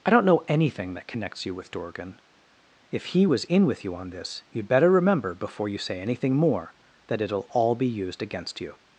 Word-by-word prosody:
"I - - +2
don't 235 -2 +7
know 175 -4 +6
anything 125 - 0
that - - -13
connects 105 -7 -7
you 95 - -5
with 90 0 -12
Dorgan. 95 +1 -10 0.7
If - - -6
he 190 +2 +4
was - - +2
in 190 +3 +5
with - - -1
you 95 -3 -6
on 90 0 -11
this, 90 - -9
you'd 110 -2 -7
better 130 +8 +7
remember, 185 - +4
before 105 +2 -6
you 100 - -5
say 90 - -5
anything 125 +5 -1
more, 140 - +1 0.3
that 115 - -3
it'll 100 -2 -3
all 120 -1 +3
be 130 0 0
used 95 -6 -6
against - - -7
you." - - -10
115 Hz, 215 wpm, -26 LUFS, 95-155 Hz, 0.7 s, don't